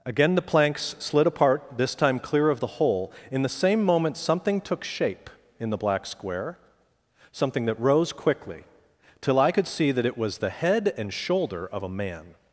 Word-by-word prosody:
Again 145 +7 +3
the 175 - +3
planks 150 -2 +2
slid 150 +2 +3
apart, 145 -5 +2
this 130 +1 0
time 135 -4 +2
clear 150 +4 +2
of 145 -5 0
the - - -2
hole. 95 +1 0 0.2
In 135 0 -1
the 135 - 0
same 200 - +2
moment 165 -4 +2
something 175 +5 0
took - - -5
shape - - -4 0.3
in 115 - -4
the 105 - -2
black 100 -2 -1
square, - - -7 0.7
something 130 -4 -2
that 110 -1 -2
rose 145 +7 +3
quickly - - -3 0.6
till 135 0 +3
I 135 - +6
could 190 0 +1
see 155 -4 +1
that 125 -3 0
it 125 0 -1
was 110 -4 -3
the - - -1
head 200 +4 +1
and 105 -4 -6
shoulder 180 - -2
of 100 -1 -8
a 95 - -6
man. 90 -3 -8
145 Hz, 190 wpm, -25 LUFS, 115-165 Hz, 0.7 s, I